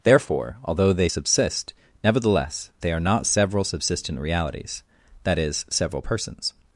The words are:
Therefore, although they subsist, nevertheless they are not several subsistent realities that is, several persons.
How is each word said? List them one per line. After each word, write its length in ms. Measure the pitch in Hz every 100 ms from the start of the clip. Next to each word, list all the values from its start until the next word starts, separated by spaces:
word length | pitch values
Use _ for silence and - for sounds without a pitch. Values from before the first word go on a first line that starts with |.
Therefore, 540 | 113 135 - 73 60 -
although 300 | - 82 95
they 160 | 90 87
subsist, 640 | - 73 - 117 - - _ _ _
nevertheless 680 | 107 117 110 92 67 - - _
they 120 | 87
are 80 | 82
not 260 | 85 110 -
several 380 | 104 101 101
subsistent 560 | 98 85 - 87 - 69
realities 640 | 76 85 78 - - - _ _ _ -
that 140 | 95 82
is, 260 | 76 73 -
several 320 | - 85 69
persons. 540 | - 110 - - - _ _